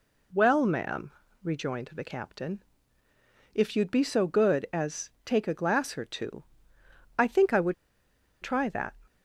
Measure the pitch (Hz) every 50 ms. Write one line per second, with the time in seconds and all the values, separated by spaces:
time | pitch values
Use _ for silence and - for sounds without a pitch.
0 | _ _ _ _ _ _ 185 190 214 240 277 302 277 208 156 123 - - 64 -
1 | - 143 _ _ _ _ _ _ - 170 160 139 - 143 127 123 120 - 160 156
2 | 147 - - 127 110 - - - 123 156 196 202 _ _ _ _ _ _ _ _
3 | _ _ _ _ _ _ _ _ _ _ _ - 214 - - 214 208 185 - 254
4 | 277 - - 233 190 165 - 214 220 202 160 139 - - - 165 151 151 - -
5 | - - _ _ _ - 247 220 214 196 160 - 170 170 208 269 269 - - 156
6 | 117 _ - - 113 - - - - _ _ _ _ _ _ _ _ - - -
7 | - _ _ - 247 233 - 381 392 - 233 196 170 175 185 _ _ _ _ _
8 | _ _ _ _ _ _ _ _ - - 254 254 277 220 - 202 - - - -
9 | - _ _ _